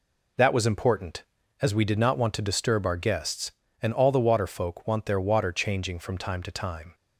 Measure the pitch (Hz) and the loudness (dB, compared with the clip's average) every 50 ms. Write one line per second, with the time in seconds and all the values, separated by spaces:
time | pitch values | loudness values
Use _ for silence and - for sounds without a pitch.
0 | _ _ _ _ _ _ _ - 123 135 139 123 107 117 104 - - 135 110 - | _ _ _ _ _ _ _ 4 4 4 6 4 2 2 0 2 2 2 2 2
1 | 95 82 - - - _ _ _ _ _ _ _ - 107 101 110 110 101 107 104 | -2 -10 -12 -12 -16 _ _ _ _ _ _ _ -2 0 2 2 2 2 2 2
2 | 117 127 135 - 120 110 - - 107 101 95 - - 127 113 107 95 95 87 87 | 2 2 2 0 -2 -2 -2 -2 -4 -2 -2 -2 0 0 0 2 0 -2 -4 0
3 | 85 113 98 80 - - - - - - _ _ _ _ _ _ - 110 117 131 | 0 -2 -2 0 -4 -6 -6 -6 -10 -12 _ _ _ _ _ _ -4 -2 2 4
4 | 131 139 131 135 117 117 113 107 98 - - - 92 87 - - - - 110 110 | 4 4 4 4 4 4 4 4 2 -2 -4 -6 -6 -6 -6 -6 -4 -2 -2 -2
5 | - - 101 98 95 98 107 110 101 90 85 - - 110 98 95 90 92 90 85 | 0 -2 -2 0 2 2 2 2 2 0 -4 -2 -2 -2 -2 -2 -4 -6 -8 -8
6 | - - 95 92 - 107 92 90 90 98 - - - 92 85 80 78 87 - _ | -6 -8 -8 -6 -6 -6 -6 -6 -8 -8 -8 -6 -8 -6 -8 -10 -14 -18 -20 _
7 | _ _ _ | _ _ _